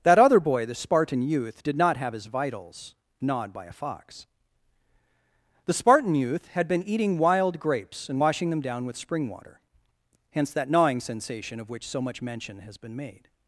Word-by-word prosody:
That 175 +4 +9
other 250 0 +10
boy 135 -9 0
the 120 +1 -8
Spartan 160 -3 +1
youth 130 -3 -3
did 145 -2 -2
not 170 0 +3
have 125 -3 -5
his 110 -1 -11
vitals 110 - -7 0.3
gnawed 125 -7 -3
by 95 - -12
a 85 - -17
fox; - - -11 1.4
the 175 - +1
Spartan 235 - +6
youth 140 +5 -2
had 175 -1 -2
been 175 -1 +1
eating 205 -2 0
wild 180 +1 +3
grapes 155 - -4
and 135 0 -3
washing 155 +3 +2
them 160 -1 -1
down 125 -3 -5
with 125 0 -8
spring 145 +2 -4
water. 90 - -16 0.7
Hence 145 -2 -1
that 135 - -3
gnawing 155 -5 +4
sensation 115 -1 -8
of 110 0 -13
which 120 -1 -10
so 135 - -5
much 125 -1 -6
mention 115 -4 -9
has 105 0 -17
been 115 +2 -15
made. 140 -1 -13
135 Hz, 185 wpm, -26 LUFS, 120-165 Hz, 1.4 s, other